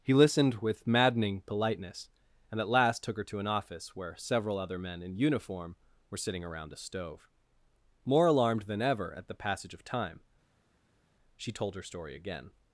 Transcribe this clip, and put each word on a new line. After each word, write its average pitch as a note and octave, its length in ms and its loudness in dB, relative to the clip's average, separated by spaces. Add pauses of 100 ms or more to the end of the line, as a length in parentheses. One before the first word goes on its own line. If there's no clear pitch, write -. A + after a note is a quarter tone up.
He C3 100 2
listened C#3 420 8
with G#2+ 320 -2
maddening A#2 540 4
politeness G#2 680 -4 (420)
and A2 80 -4
at G#2+ 80 -2
last A#2+ 360 4
took G#2 140 -6
her G#2 80 -6
to G#2 140 -8
an G2+ 80 -4
office G2+ 480 -6
where F2 220 -8
several G#2+ 400 -2
other F#2 220 -6
men F2 220 -8
in F#2 160 -8
uniform G2 580 -2 (340)
were G2+ 80 -8
sitting F2+ 260 -6
around D#2+ 300 -10
a - 40 -16
stove. F2 520 -10 (720)
More D3 220 4
alarmed A#2 380 4
than G#2 180 -4
ever A2+ 340 0
at F2+ 120 -14
the G#2+ 80 -10
passage G2 380 -4
of - 100 -18
time, F2+ 380 -6 (1160)
she - 160 -10
told G2+ 240 -6
her F#2 60 -10
story D#2 340 -12
again. D#2+ 360 -12 (220)